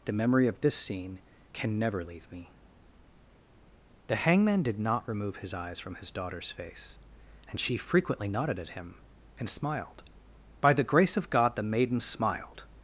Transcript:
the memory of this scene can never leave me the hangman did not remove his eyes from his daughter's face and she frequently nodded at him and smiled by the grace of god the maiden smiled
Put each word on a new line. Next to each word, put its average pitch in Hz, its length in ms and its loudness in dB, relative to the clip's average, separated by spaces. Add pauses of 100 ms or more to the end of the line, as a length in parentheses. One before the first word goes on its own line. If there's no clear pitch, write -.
the 104 80 -2
memory 123 340 4
of 107 140 -2
this 147 140 2
scene 95 460 -4 (320)
can 110 240 -2
never 104 260 0
leave 85 280 -14
me 87 220 -16 (1500)
the 110 100 0
hangman 196 460 4
did 113 160 -2
not 110 280 -2
remove 104 300 -4
his 95 180 -10
eyes 90 240 -8
from 92 180 -10
his 92 140 -12
daughter's 87 400 -8
face - 480 -14 (500)
and - 120 -2
she 127 160 0
frequently 147 520 0
nodded 110 300 -2
at 87 120 -10
him 90 260 -12 (420)
and 117 100 -2
smiled 143 540 -4 (580)
by 143 120 8
the 139 120 4
grace 175 320 4
of 190 140 -4
god 120 260 4
the 110 60 -2
maiden 120 380 2
smiled - 680 -2 (180)